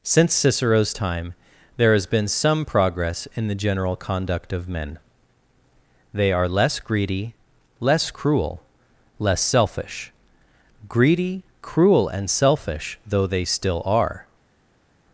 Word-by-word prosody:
Since 165 +1 +4
Cicero's 115 -7 +3
time 85 -4 -5 0.4
there 115 -2 +5
has 100 -4 +2
been 105 +1 0
some 155 +7 +2
progress 90 - -1
in 110 -2 -3
the 100 - -3
general 95 -3 -2
conduct 95 -1 -5
of 90 0 -6
men. 80 -3 -8 1.2
They 100 -1 +2
are 90 0 +1
less 110 +11 +1
greedy, 100 0 -3 0.5
less 145 +6 +2
cruel, 145 -2 -2 0.5
less - - 0
selfish, - - 0 0.8
greedy, 180 - +2 0.2
cruel 185 +4 +4
and 95 0 -6
selfish 135 - +1
though 100 -1 0
they 90 -1 -2
still 85 -1 -1
are. - - -1
100 Hz, 120 wpm, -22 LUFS, 90-135 Hz, 1.2 s, there